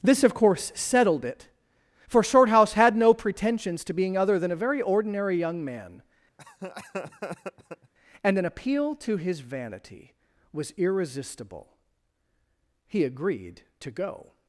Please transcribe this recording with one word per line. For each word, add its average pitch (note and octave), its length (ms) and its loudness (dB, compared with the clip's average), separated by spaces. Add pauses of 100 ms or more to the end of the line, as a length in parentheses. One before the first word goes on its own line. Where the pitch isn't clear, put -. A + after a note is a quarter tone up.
This, B3+ 200 4
of B3 100 4
course, - 420 2
settled G3+ 480 2
it, - 240 -10 (600)
for A#3 160 4
Shorthouse A3+ 520 6
had A3 220 6
no A3+ 160 6
pretensions G#3+ 720 -2
to F3+ 80 -8
being F#3 240 -2
other F#3+ 220 2
than F3 120 -2
a E3+ 60 -4
very B3+ 240 -4
ordinary G3+ 560 -2
young E3 280 -4
man, G2 380 -12 (2250)
and G3 140 2
an F#3 80 0
appeal C#4+ 520 -4
to G#3+ 200 -4
his E3+ 240 -6
vanity A#2+ 720 -14 (400)
was D3+ 240 -10
irresistible. C#3 920 -6 (1160)
He F#3 180 0
agreed B2+ 580 -6 (180)
to C3+ 100 -12
go. - 440 -10 (140)